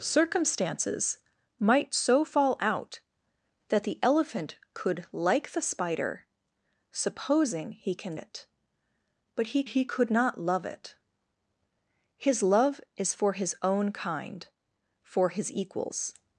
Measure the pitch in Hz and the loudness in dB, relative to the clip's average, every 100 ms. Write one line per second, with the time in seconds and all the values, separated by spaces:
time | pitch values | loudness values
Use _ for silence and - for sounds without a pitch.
0 | - 294 330 359 311 - 170 156 - - | 2 2 4 2 -2 0 -2 -2 -4 -2
1 | - - _ _ _ _ 208 269 - - | -4 -6 _ _ _ _ 4 4 2 -2
2 | - 262 311 285 277 - 214 170 - - | 4 4 4 2 2 2 0 -2 -6 -16
3 | _ _ _ _ _ _ _ 208 214 - | _ _ _ _ _ _ _ 0 0 0
4 | 233 302 311 208 151 - _ - 190 175 | 4 4 2 -4 -8 -12 _ -4 -2 -2
5 | 170 165 175 247 - 339 - - 175 160 | -6 -2 2 2 0 -6 -4 -4 -4 -2
6 | 120 - _ _ _ _ _ _ _ - | -4 -6 _ _ _ _ _ _ _ -6
7 | 196 - - 302 277 165 165 220 - 180 | -4 -4 0 2 2 -2 -8 -6 -6 -6
8 | 180 156 - - - _ _ _ _ _ | -8 -10 -12 -20 -20 _ _ _ _ _
9 | _ _ _ - 226 277 269 262 254 - | _ _ _ -4 0 0 2 0 0 0
10 | 233 226 247 - 170 185 175 - - - | 2 4 2 -2 -2 -2 -4 -12 -18 -20
11 | _ _ _ _ _ _ _ _ _ _ | _ _ _ _ _ _ _ _ _ _
12 | _ _ 277 233 190 202 277 277 - - | _ _ 0 2 4 4 4 -2 -16 -6
13 | 196 - 208 185 180 - 190 196 202 202 | -6 0 0 0 -6 -2 -2 0 -2 -4
14 | 185 151 131 180 - _ _ _ _ _ | -6 -6 -8 -14 -18 _ _ _ _ _
15 | _ 196 180 185 - - 185 - - - | _ 0 0 0 -4 -6 -6 -6 -6 -6
16 | - - _ | -8 -12 _